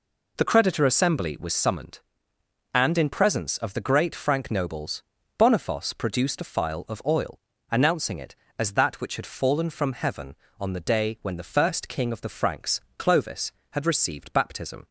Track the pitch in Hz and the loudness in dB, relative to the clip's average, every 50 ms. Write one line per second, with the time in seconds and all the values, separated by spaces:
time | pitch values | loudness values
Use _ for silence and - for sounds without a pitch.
0 | _ _ _ _ _ _ _ - - - - 226 208 190 - - 147 131 - - | _ _ _ _ _ _ _ 0 0 6 6 6 6 6 2 4 4 4 4 4
1 | 185 175 170 117 92 80 73 - - 85 - - - 123 98 78 65 - - - | 2 2 2 2 0 -4 -4 -4 -6 -4 -4 0 0 0 0 0 -8 -14 -18 -20
2 | _ _ _ _ _ _ _ _ _ _ _ _ _ _ - 127 127 147 170 170 | _ _ _ _ _ _ _ _ _ _ _ _ _ _ 2 2 2 4 4 2
3 | 156 143 - - 202 208 160 117 80 - - - - 104 - 120 101 - 131 143 | 2 0 2 2 2 2 2 0 -4 -4 -6 -6 -6 -4 -4 -4 0 2 2 2
4 | 170 175 - - - - 139 135 127 - 113 98 90 82 80 76 76 78 - - | 2 0 -6 -4 0 0 0 0 0 -2 0 0 0 -2 -4 -6 -6 -8 -10 -10
5 | _ _ _ _ _ _ _ - 214 247 247 190 - - 76 73 - - - - | _ _ _ _ _ _ _ 4 6 6 6 2 0 -4 -6 -4 -6 -8 -6 -2
6 | - 113 - 127 127 139 - - 175 - - - 82 80 78 80 - - 113 - | -4 -2 0 0 0 -2 -2 -6 -10 -4 -2 -2 -2 0 -4 -6 -6 -8 -8 -4
7 | - 147 160 147 87 - - _ _ _ _ _ _ _ 117 117 139 156 175 160 | -2 0 0 0 0 -4 -8 _ _ _ _ _ _ _ 2 2 4 2 2 0
8 | - - 98 76 65 - - _ _ _ _ - 113 101 101 135 135 147 - - | -4 -6 -6 -8 -8 -12 -16 _ _ _ _ -4 -4 0 2 2 2 2 0 -6
9 | 123 - - - - - - - 135 131 143 151 165 165 - - 147 139 123 - | -8 -6 -6 -10 -10 -10 -6 0 0 2 2 2 0 -4 -2 -2 -2 -2 -2 -2
10 | - 143 - - 139 - - _ _ _ _ _ 98 95 92 90 80 - 117 110 | -4 -4 -2 -4 -10 -12 -12 _ _ _ _ _ -4 -2 -2 -2 0 0 2 2
11 | 110 110 110 _ - 98 92 85 85 - - 147 156 185 - - - - - - | 2 0 -4 _ -6 -6 -4 -4 -8 0 2 2 2 2 0 -4 -8 -8 -4 -2
12 | 127 120 117 - - 110 - - - 98 80 - - - - - _ _ _ - | -2 -2 -2 -4 -6 -10 -4 0 -2 -2 -2 -2 -6 -6 -6 -6 _ _ _ -2
13 | - 180 180 151 113 - - - - - _ _ _ _ - 147 139 165 156 - | 2 4 4 4 2 0 -8 -8 -8 -10 _ _ _ _ -6 -2 0 0 0 0
14 | - - 76 73 - - _ - - - - - 85 - - 53 - _ | -2 -2 -4 -8 -12 -2 _ 0 0 0 -6 -10 -10 -10 -10 -14 -16 _